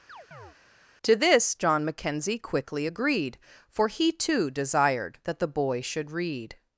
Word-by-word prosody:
To 225 -1 +6
this 310 -3 +6
John 155 -3 +2
Mackenzie 155 +6 -3
quickly 150 - -4
agreed, 170 - -1 0.3
for 215 0 +1
he 330 +8 +1
too 320 - 0
desired 140 -1 +1
that 170 - -6
the 175 - 0
boy 135 -4 -2
should 150 +4 -5
read. 155 - -6
155 Hz, 135 wpm, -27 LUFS, 140-215 Hz, 0.3 s, To